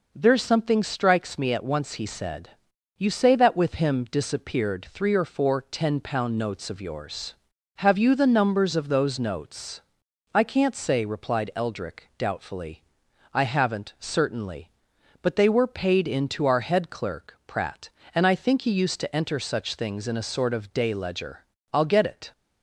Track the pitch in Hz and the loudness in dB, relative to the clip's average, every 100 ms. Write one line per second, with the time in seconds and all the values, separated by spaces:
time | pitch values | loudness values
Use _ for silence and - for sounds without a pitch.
0 | _ 143 208 254 - 226 226 220 202 - | _ 2 4 4 4 2 4 0 0 2
1 | 190 180 - - 131 113 123 147 143 - | 4 4 0 -4 0 0 0 -2 -2 -6
2 | 107 - 92 76 87 _ _ _ _ _ | -8 -6 -8 -8 -14 _ _ _ _ _
3 | 196 - 247 254 240 175 170 - 160 131 | -4 2 4 6 4 4 -2 2 0 0
4 | 120 143 - 139 - 139 104 92 - - | 0 -4 -2 -6 -4 -2 -2 -4 -10 -4
5 | 202 202 165 - 139 135 - - 160 143 | 0 0 -2 0 0 0 -4 -4 -2 -2
6 | - 139 120 113 107 98 - 95 92 76 | -2 -4 -2 -2 -4 -6 -10 -10 -8 -10
7 | 73 - - - _ _ _ - 202 196 | -12 -12 -12 -16 _ _ _ 2 2 4
8 | 240 269 277 226 202 196 190 160 143 139 | 2 4 4 4 4 2 0 0 0 0
9 | 139 127 113 90 73 - - - _ _ | 0 -2 -4 -4 -8 -16 -14 -16 _ _
10 | _ _ _ 202 220 269 269 - - 127 | _ _ _ 0 2 2 0 0 0 0
11 | 104 107 - 117 107 - 120 101 82 - | 0 -6 -2 -2 -2 -4 -4 -4 -12 -12
12 | _ _ 110 90 - 95 82 80 _ _ | _ _ -4 -4 -8 -10 -10 -12 _ _
13 | _ _ _ 127 131 147 127 110 101 _ | _ _ _ -2 0 2 0 -2 -8 _
14 | - - 135 117 98 76 - _ _ _ | -4 -2 -2 -2 -8 -10 -14 _ _ _
15 | _ _ 180 - 208 220 247 - 190 190 | _ _ -2 2 4 4 0 -2 2 2
16 | 170 131 139 - 139 127 113 180 170 - | 2 -2 -4 0 2 2 2 -2 -2 -6
17 | 107 76 - _ - 117 85 - - _ | -6 -6 -14 _ -8 -6 -6 -8 -20 _
18 | - 165 185 185 - 262 240 190 185 - | -4 2 2 2 2 0 0 0 0 -2
19 | - 151 160 139 - 113 - - 110 101 | -4 -4 -2 -4 -4 -4 -6 -6 -6 -4
20 | 113 113 110 - 123 117 104 - 117 101 | -4 -6 -4 -2 -2 -2 -4 -2 -2 -2
21 | 90 90 76 - _ _ _ 143 156 185 | -6 -8 -12 -14 _ _ _ 0 2 2
22 | - - - _ _ _ | 2 -6 -20 _ _ _